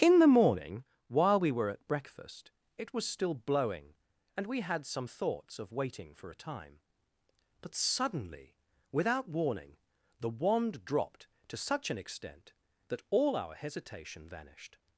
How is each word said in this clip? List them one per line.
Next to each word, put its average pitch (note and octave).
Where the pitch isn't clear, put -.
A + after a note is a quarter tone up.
In F4
the E4
morning, A#2+
while F#3
we E3+
were A#2
at -
breakfast, -
it -
was A#3
still F3+
blowing, A2
and G3
we B3+
had E3
some B2+
thoughts A#2+
of G#2+
waiting A#2
for F#2
a D#2+
time; D#2+
but -
suddenly, G2+
without A#3
warning, B2
the A#2
wand F3+
dropped -
to -
such C#4
an A2+
extent E2+
that -
all C4
our E2+
hesitation E2
vanished. D#2